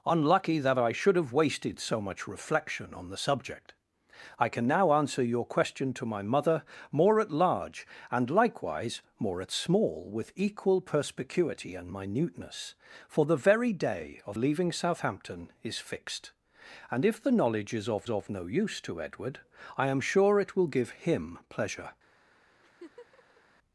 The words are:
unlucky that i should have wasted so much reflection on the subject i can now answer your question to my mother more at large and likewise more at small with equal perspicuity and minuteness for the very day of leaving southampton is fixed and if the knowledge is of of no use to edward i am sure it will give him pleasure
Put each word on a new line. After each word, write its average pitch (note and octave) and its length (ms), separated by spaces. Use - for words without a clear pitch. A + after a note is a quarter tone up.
unlucky E3 520
that C3 220
i A#2 140
should G3 220
have D3+ 180
wasted C3+ 460
so - 220
much F#2+ 260
reflection - 680
on F2+ 160
the F#2+ 80
subject - 580
i A#2 100
can A#2 160
now D#3+ 280
answer D3 300
your A#2+ 220
question - 500
to A#2+ 120
my G#2 160
mother D3 400
more G3 280
at G#3+ 120
large C3+ 540
and A#2+ 200
likewise A#2 760
more F#2 220
at F#2 100
small G2+ 580
with G#2+ 280
equal F#3+ 440
perspicuity C#3+ 920
and F2+ 160
minuteness G2 840
for D#3 160
the D#3 120
very A3 360
day G2 520
of G#2 140
leaving D3+ 360
southampton A2+ 880
is G#2+ 160
fixed - 540
and B2+ 160
if A3 160
the C#4 100
knowledge A#2 440
is G#2+ 120
of G#2+ 220
of G#2+ 220
no F#2 160
use D#3+ 360
to E2+ 200
edward A2+ 380
i C3 100
am C#3 120
sure G3+ 400
it - 160
will F3+ 120
give B2 240
him F2 480
pleasure - 440